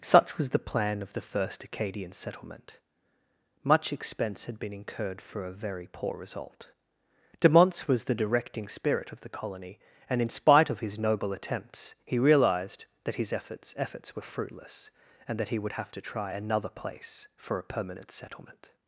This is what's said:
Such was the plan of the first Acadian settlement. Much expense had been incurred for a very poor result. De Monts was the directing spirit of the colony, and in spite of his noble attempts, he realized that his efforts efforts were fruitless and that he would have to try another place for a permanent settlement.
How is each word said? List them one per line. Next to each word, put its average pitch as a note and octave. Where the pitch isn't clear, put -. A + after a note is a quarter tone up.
Such -
was C#3
the C#3
plan G#2
of F#2+
the -
first -
Acadian F#2+
settlement. -
Much D#3
expense -
had A2+
been G#2
incurred G2+
for G2
a F#2
very F#2+
poor -
result. -
De -
Monts E3+
was B2
the B2
directing G#2+
spirit -
of B2
the A#2
colony, F#2+
and B2
in A#2
spite D#3
of A2+
his G#2
noble G#2+
attempts, -
he -
realized A#2+
that A2+
his A2
efforts -
efforts -
were G#2
fruitless -
and A2
that G#2+
he A2
would G#2
have -
to F#2+
try G2+
another G#2
place -
for -
a -
permanent F#2+
settlement. -